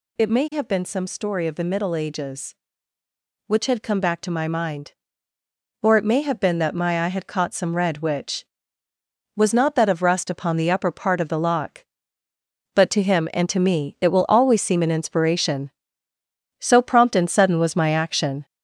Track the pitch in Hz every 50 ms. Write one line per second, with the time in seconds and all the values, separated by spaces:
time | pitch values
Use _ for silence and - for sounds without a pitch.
0 | _ _ _ - 220 196 220 240 294 302 302 302 262 _ 202 180 180 - - 196
1 | 185 185 - - - 208 202 185 165 160 156 175 170 175 185 202 214 180 170 160
2 | 156 156 147 - 143 139 135 - - - - _ _ _ _ _ _ _ _ _
3 | _ _ _ _ _ _ _ _ _ - 208 220 - - 254 220 - - 208 196
4 | 180 175 170 _ - 180 170 165 160 160 165 165 170 160 151 147 143 - _ _
5 | _ _ _ _ _ _ _ _ _ _ _ _ _ _ _ _ - 220 220 214
6 | 214 208 233 277 302 294 269 - - 180 170 170 165 156 - 175 175 175 170 170
7 | 165 180 180 196 - - - 196 180 170 - - 185 170 170 175 175 170 147 147
8 | 156 160 147 139 - - - - - _ _ _ _ _ _ _ _ _ _ _
9 | _ _ _ _ _ _ _ 202 214 208 226 233 269 294 - - 226 202 180 165
10 | 180 180 180 185 - - 170 - - 175 160 165 160 170 180 196 - 180 - -
11 | - 196 185 175 165 151 190 160 165 170 170 160 143 - _ - _ _ _ _
12 | _ _ _ _ _ _ _ _ _ _ _ _ _ _ _ 196 190 - - 214
13 | 190 190 196 170 160 - - 175 175 180 - 190 180 185 180 156 143 139 - _
14 | - 175 170 185 - - 202 233 262 269 240 202 - - 185 175 170 160 160 160
15 | 160 - - 170 160 160 170 175 - - 143 135 139 139 _ _ _ _ _ _
16 | _ _ _ _ _ _ _ _ _ _ _ _ - - 247 247 247 - - 240
17 | 240 240 - 190 175 - - - 196 185 175 165 165 165 - 175 160 156 156 160
18 | 160 165 - - - 143 135 143 147 _ _ _